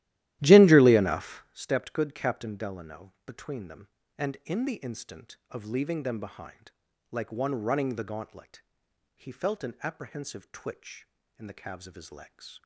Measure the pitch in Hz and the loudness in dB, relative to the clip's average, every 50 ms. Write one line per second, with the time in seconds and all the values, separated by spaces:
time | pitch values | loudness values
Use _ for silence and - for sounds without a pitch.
0 | _ _ _ _ _ _ _ _ 147 139 190 208 202 175 160 147 131 123 117 107 | _ _ _ _ _ _ _ _ 8 10 12 12 12 12 10 10 10 10 8 8
1 | 98 85 78 80 - - - - - _ _ - - - 135 127 - - _ - | 6 2 -2 -4 -6 -14 -18 -20 -20 _ _ -18 -6 -4 -4 -4 -4 -6 _ -6
2 | 156 147 - - - 127 113 - - 110 104 98 107 101 95 90 85 78 78 80 | -6 -6 -6 -6 -4 -4 -4 -4 -8 -10 -8 -8 -8 -10 -10 -12 -14 -16 -18 -18
3 | 95 95 _ _ _ - 120 - - - 143 123 98 85 80 - 98 _ _ _ | -20 -20 _ _ _ -20 -18 -16 -12 -12 -12 -12 -12 -14 -16 -20 -20 _ _ _
4 | _ _ _ - 143 139 135 - _ - 165 226 254 277 233 - - 123 113 - | _ _ _ -6 -6 -6 -6 -10 _ -8 -6 -4 -4 -4 -6 -8 -8 -10 -10 -12
5 | - - 92 80 - - - _ _ _ - 123 101 107 117 131 143 151 170 160 | -14 -16 -18 -20 -18 -20 -20 _ _ _ -12 -12 -8 -6 -4 -4 -4 -4 -6 -6
6 | 131 127 117 110 104 98 - - 82 67 - _ - - _ _ _ _ _ _ | -6 -6 -6 -6 -10 -12 -12 -16 -16 -18 -18 _ -20 -20 _ _ _ _ _ _
7 | _ _ - 120 110 - 113 113 131 139 143 117 104 113 135 147 139 131 120 107 | _ _ -8 -8 -8 -8 -6 -6 -4 -4 -4 -4 -2 -2 -2 -2 -2 -4 -4 -6
8 | 107 98 107 107 110 - - 92 - _ - - _ _ _ _ _ _ _ _ | -8 -8 -10 -10 -10 -12 -16 -20 -20 _ -20 -20 _ _ _ _ _ _ _ _
9 | _ _ _ _ - 135 123 - - 202 214 208 - 120 113 _ - 160 - _ | _ _ _ _ -18 -18 -12 -6 -6 -6 -4 -4 -10 -12 -10 _ -10 -10 -10 _
10 | - - - 147 143 - - 101 - _ - - - 123 - _ - - - - | -18 -14 -12 -12 -12 -12 -14 -16 -16 _ -20 -12 -10 -10 -12 _ -18 -20 -20 -20
11 | - _ _ _ _ _ _ - 110 101 95 - - 98 95 90 92 95 82 90 | -20 _ _ _ _ _ _ -16 -16 -16 -16 -14 -12 -14 -12 -12 -16 -18 -18 -18
12 | 78 - - 71 76 - _ - - - - - _ | -18 -18 -18 -20 -20 -20 _ -20 -20 -20 -20 -20 _